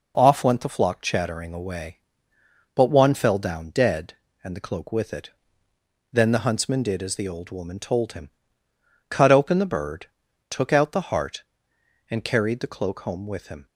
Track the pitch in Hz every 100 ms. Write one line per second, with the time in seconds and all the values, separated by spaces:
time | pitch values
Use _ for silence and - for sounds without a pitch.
0 | _ - 131 143 131 123 139 - 95 90
1 | - 98 85 82 85 85 92 87 80 -
2 | _ _ _ _ _ _ _ - 127 143
3 | 135 139 117 98 101 82 82 - 120 80
4 | 87 _ _ _ 92 90 - 90 78 113
5 | 104 76 - _ _ _ _ _ _ _
6 | _ 120 113 117 107 110 - 131 110 92
7 | 95 - 98 85 87 92 87 95 - 123
8 | 113 82 76 _ _ _ _ _ _ _
9 | _ - 139 139 139 185 196 98 73 80
10 | - _ _ _ _ - 131 147 151 196
11 | - 90 69 - _ _ _ _ _ _
12 | _ 113 - 120 107 120 - - 98 95
13 | - 92 104 95 - 76 71